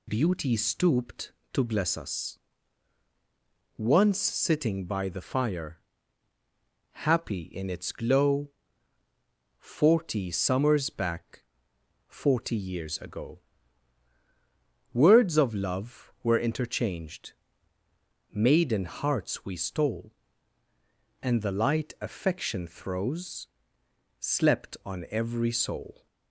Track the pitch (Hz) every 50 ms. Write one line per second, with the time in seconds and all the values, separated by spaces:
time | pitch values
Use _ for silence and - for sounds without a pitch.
0 | _ - 107 110 139 180 180 - - 135 117 107 - - - - 175 180 135 123
1 | 120 - - - - - _ _ _ _ - 139 123 113 110 104 92 - - 85
2 | 71 - - - - - - _ _ _ _ _ _ _ _ _ _ _ _ _
3 | _ _ _ _ _ _ _ _ _ _ _ _ _ _ _ - 110 113 139 180
4 | 214 208 190 - - - - - - - 160 151 - 117 98 95 92 87 101 98
5 | 98 95 85 92 - - - 131 127 117 92 85 80 78 82 _ _ _ _ _
6 | _ _ _ _ _ _ _ _ _ _ _ _ _ _ _ _ _ _ _ -
7 | - 151 165 165 - - 104 90 78 - - 95 95 95 90 85 - - - -
8 | 113 117 131 139 143 143 143 143 143 143 _ _ _ _ _ _ _ _ _ _
9 | _ _ _ _ _ _ _ _ _ _ _ _ - - - - 147 156 165 160
10 | - - - 107 95 90 85 - - - 127 135 143 147 151 147 135 - _ -
11 | 98 87 85 85 _ _ - - _ _ _ _ _ _ _ _ _ _ _ _
12 | _ _ - - - 147 131 117 - - 117 107 95 92 92 87 80 78 - -
13 | - 85 - 82 73 71 76 - _ _ _ _ _ _ _ _ _ _ _ _
14 | _ _ _ _ _ _ _ _ _ _ _ _ _ _ _ _ _ _ - 120
15 | 139 180 214 240 240 185 151 156 143 117 107 101 98 92 90 95 107 117 - -
16 | - - _ _ - 117 117 110 110 117 113 - 123 120 - - 127 101 90 82
17 | 82 76 - - - - _ _ _ _ _ _ _ _ _ _ _ _ _ _
18 | _ _ _ _ _ _ - 104 107 123 147 170 170 131 113 98 92 85 - -
19 | - 147 143 107 - - - - _ 101 92 85 - - _ - 151 135 98 85
20 | 95 101 _ _ _ _ _ _ _ _ _ _ _ _ _ _ _ _ _ _
21 | _ _ _ _ - 127 120 113 101 101 95 98 110 131 151 160 151 _ - _
22 | 104 - - - - 190 180 - - - - 95 87 85 - - - 98 92 92
23 | 98 117 151 175 180 - - - - _ _ _ _ _ _ _ _ _ _ _
24 | _ _ _ _ - - - - 156 156 127 - - _ - - _ 98 95 90
25 | 87 - 110 110 117 117 117 117 117 120 117 - - - 85 73 - - - -
26 | _ _ _ _ _ _